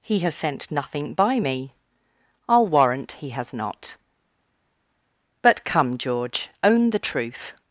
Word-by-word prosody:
"He 210 -2 -1
has 175 -4 0
sent 150 -2 -2
nothing 145 0 -5
by 225 +6 +2
me." 130 - -3 0.8
"I'll 235 -1 +6
warrant 135 -5 +2
he 140 -3 -11
has 125 +1 -5
not. 110 -5 -7 1.5
But - - +5
come, 125 0 +1
George, 125 -1 -3
own 230 +3 +5
the 210 - 0
truth. 120 -8 -5
140 Hz, 130 wpm, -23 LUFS, 125-200 Hz, 1.5 s, I'll